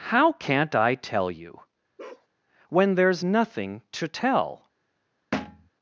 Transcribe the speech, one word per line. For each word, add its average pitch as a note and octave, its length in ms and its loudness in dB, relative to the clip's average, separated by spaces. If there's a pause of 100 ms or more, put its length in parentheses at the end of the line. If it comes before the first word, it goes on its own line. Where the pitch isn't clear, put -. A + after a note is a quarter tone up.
"How D4 260 4
can't D3 420 -2
I A#2+ 220 4
tell G2 340 -4
you, E2+ 320 -14 (1080)
when F#3+ 260 4
there's F3+ 300 2
nothing F3+ 600 -2 (100)
to E3+ 140 -6
tell? F#3+ 560 -4 (1200)